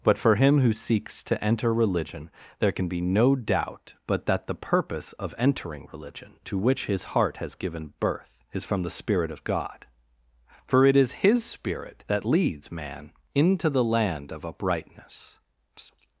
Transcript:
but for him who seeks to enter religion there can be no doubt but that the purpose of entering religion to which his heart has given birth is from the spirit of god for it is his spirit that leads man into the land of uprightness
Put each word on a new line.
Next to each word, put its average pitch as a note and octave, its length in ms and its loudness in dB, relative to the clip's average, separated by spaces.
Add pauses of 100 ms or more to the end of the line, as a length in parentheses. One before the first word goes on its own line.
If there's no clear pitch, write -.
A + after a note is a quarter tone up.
but G#2 140 4
for A2 180 6
him C#3 240 4
who B2 140 4
seeks - 520 -2
to - 180 -2
enter A2+ 300 0
religion F2 580 -2 (280)
there G#2 120 4
can F#2 160 -2
be F2 140 -2
no G#2 340 4
doubt G2+ 600 -4 (120)
but G2 180 0
that F#2+ 220 0
the F#2 80 -4
purpose - 580 -2
of - 240 -8
entering A2+ 540 -2
religion D2 540 -14
to G2+ 120 -4
which A#2 300 -2
his G2 160 -2 (120)
heart G#2+ 220 0
has - 180 -8
given D#2+ 440 -6
birth - 400 -4 (140)
is F#2+ 120 -4
from F#2+ 180 -2
the F2 60 -4
spirit E2+ 420 -2
of D2+ 120 -12
god - 420 -6 (800)
for C3 200 4
it C3+ 100 6
is C3+ 160 6
his A3+ 320 2
spirit - 640 -6
that G#2 180 0
leads A#2 460 0
man D2+ 400 -10 (240)
into E3+ 340 2
the C3+ 140 2
land G2+ 480 0
of D#2+ 140 -10
uprightness - 960 -6 (800)